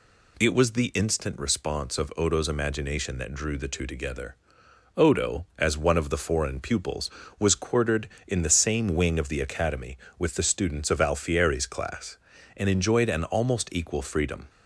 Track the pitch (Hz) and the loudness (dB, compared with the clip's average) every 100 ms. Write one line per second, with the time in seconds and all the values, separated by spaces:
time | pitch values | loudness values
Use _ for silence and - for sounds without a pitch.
0 | _ _ _ - 117 123 123 113 123 95 | _ _ _ 0 2 6 4 2 0 2
1 | 110 - 104 - 67 - 78 76 65 - | 0 0 -4 -6 -2 -2 -2 -4 -4 -4
2 | 73 - 80 80 78 73 73 73 71 73 | -4 0 2 2 0 -2 -2 -4 -4 -4
3 | - 65 60 69 76 71 69 - 65 64 | -4 -8 -8 -6 -6 -4 -6 -6 -8 -6
4 | 67 62 62 - _ _ _ _ _ - | -8 -8 -12 -14 _ _ _ _ _ 4
5 | 165 110 62 62 - - 78 76 82 85 | 6 6 0 -4 -10 -2 0 2 4 4
6 | 71 73 - 82 73 65 - 113 71 60 | 2 -4 0 0 0 -4 -2 -2 -2 -6
7 | - - - - 104 - - 123 117 110 | -8 -12 -20 0 2 2 2 0 2 0
8 | 104 - - 92 80 - 110 113 110 80 | -2 -18 -4 -2 4 4 4 2 0 2
9 | 87 80 71 73 67 - 80 69 60 65 | 2 2 0 -4 -4 -2 -2 -2 -10 -14
10 | - - 85 - 87 - 92 76 71 78 | -20 -6 -4 0 0 0 0 -2 -2 0
11 | 76 71 - 82 87 64 - - - - | 2 0 0 2 2 0 -4 -6 -8 -10
12 | - - _ - - - 98 95 98 117 | -14 -16 _ -20 -20 -4 0 2 4 4
13 | 113 80 82 110 123 120 - 90 82 71 | 2 0 0 0 0 0 -2 -4 -4 -6
14 | - 80 71 50 - _ | -2 -2 -2 -6 -14 _